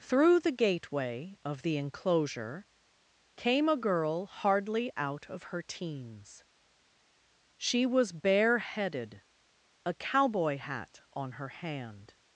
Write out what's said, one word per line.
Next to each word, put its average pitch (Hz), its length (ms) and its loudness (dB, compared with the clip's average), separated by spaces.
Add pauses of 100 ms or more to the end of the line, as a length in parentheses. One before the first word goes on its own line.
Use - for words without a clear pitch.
Through 330 380 6
the 320 120 2
gateway 165 920 -2
of 143 180 -6
the 160 160 0
enclosure 143 880 -2 (680)
came 277 340 2
a 311 80 2
girl 175 480 0
hardly 214 720 0
out 143 320 -6
of 185 140 -10
her 175 180 -8
teens. 123 800 -12 (1120)
She 247 300 0
was 247 260 4
bareheaded, 190 1120 0 (640)
a 175 80 0
cowboy 208 640 0
hat 131 440 -10 (120)
on 135 200 -6
her 135 160 -10
hand. 117 680 -12 (200)